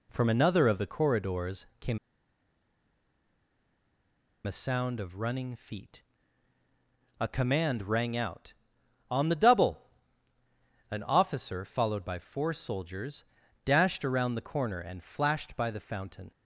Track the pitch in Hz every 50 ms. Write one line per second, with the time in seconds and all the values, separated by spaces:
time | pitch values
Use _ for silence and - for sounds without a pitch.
0 | _ _ - - 120 117 113 117 139 180 170 180 143 117 104 95 104 - - -
1 | 156 147 123 107 92 98 90 90 87 90 95 - - - _ _ - - 117 107
2 | _ _ _ _ _ _ _ _ _ _ _ _ _ _ _ _ _ _ _ _
3 | _ _ _ _ _ _ _ _ _ _ _ _ _ _ _ _ _ _ _ _
4 | _ _ _ _ _ _ _ _ - 101 - - - 135 127 127 127 127 123 113
5 | 98 87 87 98 110 117 123 131 127 127 123 - - - 110 95 - - - -
6 | _ _ _ _ _ _ _ _ _ _ _ _ _ _ _ _ _ _ _ _
7 | _ _ _ _ 117 110 - 127 127 123 135 156 165 156 123 110 98 98 110 113
8 | 120 120 117 120 117 90 - - _ - - _ _ _ _ _ _ _ _ _
9 | _ _ 123 135 147 160 165 151 208 233 247 208 165 101 80 - - _ _ _
10 | _ _ _ _ _ _ _ _ _ _ _ _ _ _ _ _ _ _ 107 107
11 | 104 - 131 170 190 - - 127 - - 95 90 98 - - - 117 110 107 101
12 | 87 101 90 87 - - - 135 151 165 160 - - - 110 95 90 85 95 95
13 | 110 143 143 - - _ _ _ _ _ _ _ _ 127 135 156 180 185 - -
14 | - 135 127 127 123 123 120 117 - - - 151 131 110 95 87 87 87 92 90
15 | - - - - 147 147 151 147 - - - - 117 117 107 104 - - 113 98
16 | 95 90 - - 92 92 _ _ _